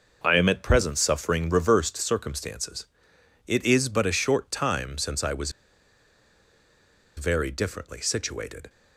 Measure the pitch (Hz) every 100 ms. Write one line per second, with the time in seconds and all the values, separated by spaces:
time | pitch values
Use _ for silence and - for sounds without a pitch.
0 | _ _ 82 85 92 95 - 123 90 71
1 | - 78 - 82 82 90 82 107 80 -
2 | - 113 - - - - - - - _
3 | _ _ _ _ - 120 127 127 131 110
4 | 92 87 - 135 - - 139 78 64 69
5 | - 71 73 71 73 - _ _ _ _
6 | _ _ _ _ _ _ _ _ _ _
7 | _ - 87 82 69 67 101 - - -
8 | - 110 - 57 - - - _ _